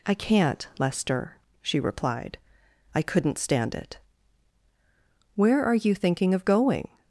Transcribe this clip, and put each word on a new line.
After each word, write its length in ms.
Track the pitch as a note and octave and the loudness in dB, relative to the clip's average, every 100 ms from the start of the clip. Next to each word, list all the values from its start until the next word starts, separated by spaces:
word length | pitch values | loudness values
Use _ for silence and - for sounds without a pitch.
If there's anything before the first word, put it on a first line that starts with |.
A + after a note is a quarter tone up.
"I 80 | - | -2
can't, 540 | G3+ - G#3+ D#3 - - - | -4 2 4 4 -2 -12 -4
Lester," 580 | C3+ - - C3 - - _ _ | -4 -4 -4 -4 -4 -16 _ _
she 180 | - D3+ | -4 -2
replied. 580 | A2 - C3 A#2 - - _ _ _ _ _ | -2 -2 -4 -4 -10 -18 _ _ _ _ _
"I 80 | D3+ | -6
couldn't 360 | - F3 D3+ - | -2 0 -2 -4
stand 380 | - C3+ A2 | -2 -2 -2
it." 220 | - - - _ _ _ _ _ _ _ _ _ _ _ _ _ | -6 -12 -20 _ _ _ _ _ _ _ _ _ _ _ _ _
"Where 280 | - G#3 C#4 | 2 4 4
are 120 | A#3 | 2
you 200 | A#3 G#3 | 2 2
thinking 380 | G3 F3+ F3 F#3 | 2 0 2 2
of 120 | F#3 | 2
going?" 420 | G3 G3+ C4 - - _ _ | 2 2 2 0 -6 _ _